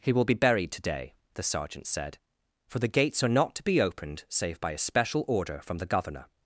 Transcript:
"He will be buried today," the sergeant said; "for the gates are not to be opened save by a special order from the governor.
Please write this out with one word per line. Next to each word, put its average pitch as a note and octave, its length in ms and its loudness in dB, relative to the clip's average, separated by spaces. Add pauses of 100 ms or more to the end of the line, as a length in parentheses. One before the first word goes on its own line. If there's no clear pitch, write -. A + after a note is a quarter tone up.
"He C3+ 100 0
will B2 140 4
be B2 80 4
buried A2 380 4
today," C#2 420 -6 (220)
the G#2+ 80 -6
sergeant D2 440 -6
said; D2 300 -6 (500)
"for - 120 -6
the A#2 80 0
gates C#3 360 2
are B2 60 2
not C3 260 4
to - 80 -12
be F#3 160 4
opened E2+ 480 -2
save E2+ 320 -4
by E2 120 -4
a D2+ 60 -6
special - 500 0
order E2+ 360 0
from F2 140 -6
the E2+ 80 -4
governor. D#2+ 400 -2 (200)